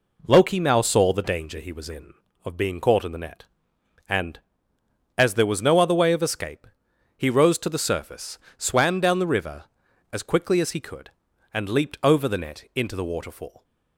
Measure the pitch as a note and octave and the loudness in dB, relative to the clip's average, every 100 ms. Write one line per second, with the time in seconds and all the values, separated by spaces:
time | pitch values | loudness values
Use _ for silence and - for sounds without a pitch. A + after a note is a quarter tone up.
0 | _ _ - D#3 F#3 F#3+ D#3 A#2+ - A2+ | _ _ 6 6 6 -2 0 0 2 2
1 | F#2 F#2+ G2 F2 D#2 D#2+ E2 D#2+ D#2+ D#2 | 4 2 -2 -6 -6 -12 -12 -12 -12 -14
2 | - _ _ _ G2 F2 G2 F2 B2 G#2+ | -16 _ _ _ -14 -4 -4 0 2 2
3 | F#2 E2 D#2+ - - _ _ _ _ _ | 0 -10 -12 -16 -20 _ _ _ _ _
4 | - G2 E2+ D#2 _ _ _ _ _ _ | -4 -4 -4 -12 _ _ _ _ _ _
5 | _ - B2 G2+ G#2+ G2+ A#2+ E3+ F3 F3 | _ 0 2 4 2 2 4 4 4 2
6 | E3+ E3+ D#3+ - D#2 D2 - _ _ _ | 2 0 -2 -4 -10 -12 -20 _ _ _
7 | _ _ C3 B2 D#3+ E3 F3 D3 - F2 | _ _ 0 4 4 4 -4 -6 -2 -4
8 | D2 C#2 - - _ _ - B2+ D3+ F#3 | -4 -16 -16 -16 _ _ 0 2 2 2
9 | F3+ F3+ F3+ A#2 D#2 D2 - _ _ _ | 0 0 0 -2 -2 -14 -20 _ _ _
10 | _ G#2+ - D3 - F3+ D#3+ D#3+ - C2+ | _ -12 -2 -2 2 -2 0 -6 -10 -16
11 | - _ _ _ _ G#2+ G2 B2 D3+ - | -18 _ _ _ _ -6 -2 -2 -2 -2
12 | C#3 D3+ C3+ G2+ D#2 D2+ - - A2+ F#2+ | 2 2 2 -4 -6 -14 -10 -6 -6 -6
13 | E2+ E2+ F2 - D#2 _ _ _ _ | -6 -6 -8 -14 -16 _ _ _ _